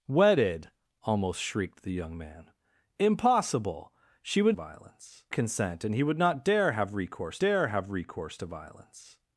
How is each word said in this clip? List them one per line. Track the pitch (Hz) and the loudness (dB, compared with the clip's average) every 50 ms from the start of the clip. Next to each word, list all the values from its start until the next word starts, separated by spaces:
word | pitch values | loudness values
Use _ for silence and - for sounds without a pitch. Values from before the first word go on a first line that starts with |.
| _ | _
"Wedded!" | - 135 160 196 208 202 147 113 95 85 80 76 - _ _ _ _ _ _ - | 0 4 6 6 6 6 6 4 2 0 -4 -10 -14 _ _ _ _ _ _ 0
almost | 110 107 101 98 90 87 - | 0 2 2 2 -2 -2 -4
shrieked | - - - 107 95 85 _ - - | -8 -4 -2 -2 -2 -4 _ -12 -8
the | 95 | -6
young | 92 90 85 80 82 | -6 -4 -6 -6 -8
man. | 82 80 78 78 80 - _ _ _ _ _ _ _ _ _ _ - | -10 -12 -12 -14 -18 -20 _ _ _ _ _ _ _ _ _ _ 0
"Impossible! | 196 214 214 214 - 247 254 220 - - - 127 104 98 80 76 82 - _ _ _ _ _ _ | 2 2 2 4 4 4 4 4 2 0 -2 -2 -2 -4 -6 -8 -14 -18 _ _ _ _ _ _
she | _ - - 196 | _ 0 0 4
would | 202 226 | 4 4
violence | 220 - 78 76 78 - - - _ _ - - - - _ _ | 2 2 -6 -12 -14 -18 -20 -20 _ _ -20 -20 -20 -20 _ _
consent | - - 117 110 - - 107 90 87 82 - | -4 -2 -2 -2 0 -2 -2 -2 -2 -4 -4
and | 107 107 | -2 0
he | 120 | 0
would | 143 147 156 156 | 0 0 0 2
not | 180 175 160 135 - | 2 0 0 0 0
dare | 196 208 214 196 165 | 2 2 4 2 2
have | 113 110 101 98 104 | 2 0 -2 -2 -2
recourse | - 92 - - - 120 - - - | -4 -4 -4 -6 -8 -8 -8 -2 0
dare | 190 202 208 190 160 113 | 0 2 2 2 0 0
have | 104 101 92 98 | 0 -4 -4 -2
recourse | 98 92 82 - - 92 82 76 - | -6 -6 -6 -6 -8 -10 -10 -10 -10
to | - 98 | -10 -10
violence." | 82 82 78 78 76 - - - _ - - - - - _ _ _ _ | -10 -10 -12 -14 -16 -18 -20 -20 _ -20 -20 -20 -20 -20 _ _ _ _